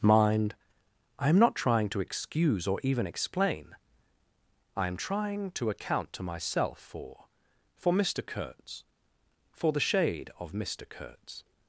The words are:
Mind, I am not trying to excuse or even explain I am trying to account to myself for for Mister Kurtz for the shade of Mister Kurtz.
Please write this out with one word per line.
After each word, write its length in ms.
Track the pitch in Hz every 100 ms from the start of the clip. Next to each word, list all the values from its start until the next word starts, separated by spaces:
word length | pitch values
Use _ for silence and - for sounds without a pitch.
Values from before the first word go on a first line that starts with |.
Mind, 520 | 107 110 107 110 107 - _ _ _ _ _ -
I 100 | 131
am 80 | 180
not 160 | 233
trying 340 | - 131 113 104
to 120 | 101
excuse 640 | - - - 151 170 98 92
or 120 | 98
even 240 | 131 123
explain 720 | 92 - - 180 196 82 71 - _ _ _ _ _ _ _ _ _
I 120 | - 92
am 100 | 90
trying 540 | - 202 208 202 196
to 180 | - 113
account 420 | 101 - 143 82
to 100 | -
myself 560 | 90 85 - 175 95 -
for 460 | - 82 65 - - _ _ _ _ _
for 160 | 180
Mister 300 | 185 196 -
Kurtz 600 | - - 69 - - - _ _ _ _ _ _ _
for 220 | - 165
the 120 | 143 -
shade 440 | 196 151 80 67 -
of 140 | 82
Mister 320 | 98 104 - -
Kurtz. 580 | - 62 - - - _ _